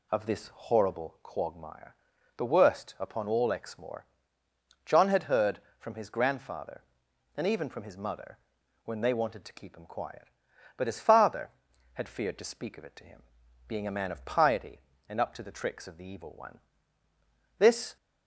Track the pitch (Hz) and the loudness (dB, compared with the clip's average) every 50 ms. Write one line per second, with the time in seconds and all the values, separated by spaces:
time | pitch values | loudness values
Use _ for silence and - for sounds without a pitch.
0 | _ _ 107 104 104 113 104 - - - - - - - 120 110 101 95 87 82 | _ _ -4 -4 -2 -2 -4 -4 -6 -18 -20 -20 -2 2 4 4 4 2 0 -4
1 | 82 78 - _ _ - - 104 87 82 80 82 80 78 - - - - _ _ | -12 -12 -14 _ _ -8 -4 -4 -4 -4 -6 -12 -16 -16 -16 -16 -20 -20 _ _
2 | _ _ _ _ _ _ _ - 123 117 143 180 180 123 - - - - - _ | _ _ _ _ _ _ _ -8 -2 2 6 8 8 8 6 2 -14 -18 -8 _
3 | 95 - - 113 104 104 110 117 123 113 98 87 - - - - 82 80 - - | -8 -6 -4 -6 -2 0 0 0 2 0 0 -4 -6 -14 -16 -16 -14 -14 -14 -14
4 | _ _ _ _ _ _ _ _ _ _ _ _ _ _ _ _ _ - 156 160 | _ _ _ _ _ _ _ _ _ _ _ _ _ _ _ _ _ 4 4 4
5 | 185 196 196 185 - 120 139 117 104 104 90 - _ _ _ _ - 123 101 110 | 6 6 2 0 2 2 2 4 4 2 0 -4 _ _ _ _ -12 -10 -10 -10
6 | 107 - - 113 120 135 139 123 - - 90 78 - - - - _ _ _ _ | -12 -8 -2 0 0 0 0 -2 -8 -10 -10 -10 -10 -12 -16 -18 _ _ _ _
7 | _ _ _ _ _ _ _ - 160 196 226 185 160 127 - 120 101 107 90 95 | _ _ _ _ _ _ _ -2 0 0 0 -2 -4 -6 -6 -10 -10 -10 -12 -8
8 | 101 104 90 - - - - _ _ _ _ _ _ _ _ _ _ - 113 110 | -6 -6 -6 -6 -10 -18 -20 _ _ _ _ _ _ _ _ _ _ -8 -4 0
9 | 110 123 127 113 113 110 - 104 85 - - - - 90 - 80 85 - - - | 0 0 2 0 -2 -4 -4 -12 -18 -18 -18 -16 -18 -18 -18 -20 -20 -14 -10 -10
10 | 85 78 - - - _ _ _ _ _ _ _ - - _ - 131 113 104 - | -8 -10 -10 -16 -20 _ _ _ _ _ _ _ -20 -20 _ -6 -4 -4 -4 0
11 | - - 220 226 214 170 - 76 60 - _ _ _ _ _ _ _ _ _ - | 6 8 8 8 8 4 2 -4 -10 -10 _ _ _ _ _ _ _ _ _ -10
12 | 117 - - - 110 95 85 - 92 - - _ - 107 - - 76 71 _ - | -10 -8 -6 -4 -4 -4 -4 -6 -12 -14 -10 _ -10 -10 -10 -12 -20 -18 _ -20
13 | - 90 85 - - _ _ _ _ _ _ _ - - 113 104 104 101 98 101 | -20 -20 -20 -20 -20 _ _ _ _ _ _ _ -10 -6 -6 -4 -4 -2 -2 -2
14 | 98 92 90 - - - - 165 160 143 117 95 - - 58 - _ _ _ _ | -2 -4 -4 -8 -8 -2 4 4 6 6 4 2 -2 -8 -18 -18 _ _ _ _
15 | _ - 107 110 117 - - - 104 101 - - - - - - - 95 82 82 | _ -6 -2 -2 -2 -2 -2 -12 -12 -12 -10 -6 -6 -6 -6 -6 -16 -16 -14 -14
16 | 92 92 98 90 85 76 - - - - - - _ _ _ _ _ _ _ _ | -14 -12 -12 -12 -14 -16 -16 -14 -16 -16 -18 -20 _ _ _ _ _ _ _ _
17 | _ _ _ _ _ _ _ _ _ _ _ _ 196 226 233 - - - - _ | _ _ _ _ _ _ _ _ _ _ _ _ 8 8 8 6 -8 -12 -16 _
18 | _ _ _ _ _ | _ _ _ _ _